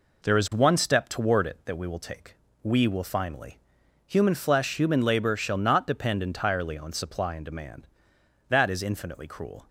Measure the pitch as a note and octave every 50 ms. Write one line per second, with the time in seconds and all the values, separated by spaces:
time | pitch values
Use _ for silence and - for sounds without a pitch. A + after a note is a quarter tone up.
0 | _ _ _ _ - G#2 G#2 G#2+ G2+ - - G#2+ C3 D3+ F3 E3 - - C#3 A#2+
1 | - _ - - A2+ A2 A#2 G#2+ F2+ D#2 - - _ - F2+ D#2+ F2+ F2 E2+ E2+
2 | - - - - _ - _ _ _ _ _ _ - G#2+ A#2 B2+ B2 A2+ F#2+ F#2
3 | F2+ - - G2 F#2 F2 - - - B2 - _ _ _ _ _ _ _ _ _
4 | _ _ - G3 G#3 G3+ F3 - - - C#3+ C3+ C3+ - - - D3+ D#3+ D3+ C3
5 | A#2+ A#2 A2+ A2+ G#2+ A2+ G#2+ G2+ - - G2+ G2 G2+ A2+ C3+ F3+ - - C#3 -
6 | - A#2+ G#2 G2 F#2 F2+ F2 - - G#2 F#2+ F2+ F2 E2 D#2 D2+ D2 D#2+ E2 -
7 | - E2 - - F#2+ F2 E2 D#2+ D2+ D2 D#2 D#2+ D2+ C2+ A#1 - - _ _ _
8 | _ _ _ _ _ _ _ _ _ _ B2 C#3 C3 G2 F#2 F#2 G2 G2+ G2+ -
9 | - F2 - - D2+ D#2+ - - E2 A1+ G1+ A1 - _